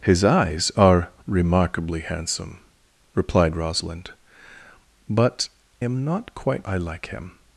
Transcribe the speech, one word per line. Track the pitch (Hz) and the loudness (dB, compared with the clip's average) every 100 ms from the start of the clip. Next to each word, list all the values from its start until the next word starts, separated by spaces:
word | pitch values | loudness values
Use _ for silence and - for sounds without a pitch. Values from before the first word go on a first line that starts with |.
"His | - 90 | 2 4
eyes | 98 175 90 80 - | 4 4 2 -2 -4
are | - 98 90 87 - - | 4 6 6 2 -12 -4
remarkably | 92 87 90 87 - 82 82 | 0 2 2 2 -2 -6 -6
handsome," | - 82 82 - 87 - _ _ _ _ _ | -6 -8 -6 -8 -10 -16 _ _ _ _ _
replied | - - 95 82 | -4 2 4 4
Rosalind; | 82 82 82 85 82 92 - _ - - - - - _ _ - | 2 -4 -4 -6 -12 -14 -20 _ -20 -20 -20 -20 -20 _ _ -4
"but | 107 123 - - _ _ _ | 2 2 0 -10 _ _ _
am | 120 127 | -4 -4
not | 143 185 240 | -2 -4 -6
quite | - - 131 | -6 -4 -4
I | - 95 | -4 -4
like | 82 80 - | -4 -8 -12
him." | 101 90 _ _ | -12 -14 _ _